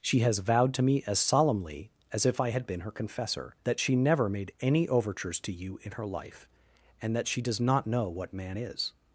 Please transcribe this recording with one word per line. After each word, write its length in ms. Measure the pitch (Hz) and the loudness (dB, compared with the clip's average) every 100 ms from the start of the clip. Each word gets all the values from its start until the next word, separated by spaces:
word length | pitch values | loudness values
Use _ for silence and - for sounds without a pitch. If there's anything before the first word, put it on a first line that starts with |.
She 180 | - 131 | 2 2
has 200 | 120 101 | 2 0
vowed 340 | 95 117 131 | 2 4 4
to 80 | 127 | 4
me 220 | 127 139 | 2 2
as 140 | - 101 | 0 0
solemnly 720 | - 135 156 104 85 73 104 _ _ | 4 4 4 2 -4 -10 -14 _ _
as 140 | 110 | 0
if 160 | 127 120 | 0 2
I 80 | 123 | -2
had 180 | 120 117 | -2 -4
been 140 | 90 | -6
her 120 | 104 | -6
confessor, 640 | - 110 - 113 - 65 _ - | -6 -6 -6 -6 -6 -10 _ -2
that 160 | 117 | 0
she 160 | - 127 | 2 4
never 340 | 135 156 107 | 4 4 2
made 240 | 101 98 _ | 0 -6 _
any 260 | 127 156 165 | 0 2 2
overtures 520 | 123 104 95 92 82 | 2 0 -6 -6 -6
to 100 | - | -6
you 260 | 87 92 95 | -8 -8 -8
in 100 | 107 | -10
her 140 | - 107 | -8 -6
life, 420 | 87 76 - - _ _ _ _ _ | -6 -10 -18 -20 _ _ _ _ _
and 140 | 110 113 | -2 -2
that 120 | - | -2
she 140 | - | -2
does 180 | 120 107 | -2 0
not 280 | 120 135 110 | 4 2 2
know 200 | 120 101 | 0 -2
what 240 | 85 87 | -4 -8
man 260 | 95 92 95 | -8 -6 -6
is. 360 | 120 - - _ _ | -8 -8 -8 _ _